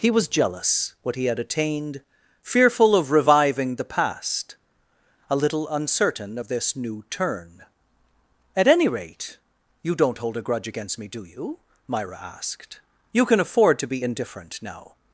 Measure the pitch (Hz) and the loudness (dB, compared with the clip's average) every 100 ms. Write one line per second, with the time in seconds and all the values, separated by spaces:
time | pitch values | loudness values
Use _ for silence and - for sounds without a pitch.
0 | 226 226 175 - 110 90 - - - _ | 4 2 0 0 0 0 -4 -4 -6 _
1 | 127 123 127 113 - - 156 151 151 139 | -8 -2 -2 -2 -4 -4 -2 -4 -6 -12
2 | _ _ _ _ - 240 247 240 220 202 | _ _ _ _ -2 4 4 6 6 6
3 | 135 151 135 147 143 135 131 123 - - | 6 4 8 6 6 0 -4 -4 -4 -2
4 | 135 - - - - - _ _ _ _ | -2 -4 -8 -8 -10 -18 _ _ _ _
5 | _ _ _ 139 147 156 151 151 151 - | _ _ _ 0 0 -2 -4 -4 -4 0
6 | 202 - 101 113 117 123 - 135 120 107 | -2 -2 -10 -10 -6 -4 -4 -6 -8 -8
7 | - - 185 101 85 90 - _ _ _ | -12 -6 -4 -4 -12 -20 -20 _ _ _
8 | _ _ _ _ _ 190 196 349 277 113 | _ _ _ _ _ 2 4 6 4 0
9 | 82 - - - _ _ _ _ 160 170 | -8 -14 -16 -16 _ _ _ _ -6 0
10 | 139 113 117 113 104 117 104 110 101 - | 0 0 -6 -6 -4 -4 -4 -10 -10 -10
11 | 104 117 87 104 190 339 _ _ - 117 | -10 -12 -14 -12 -12 -12 _ _ -8 -6
12 | 95 90 90 - - - - - _ _ | -6 -12 -16 -12 -12 -12 -18 -20 _ _
13 | _ 226 254 220 170 - 208 143 123 131 | _ 0 4 2 2 4 4 4 -2 -4
14 | 123 120 120 - 85 - - 73 - _ | -4 -4 -8 -10 -14 -14 -12 -14 -20 _
15 | _ | _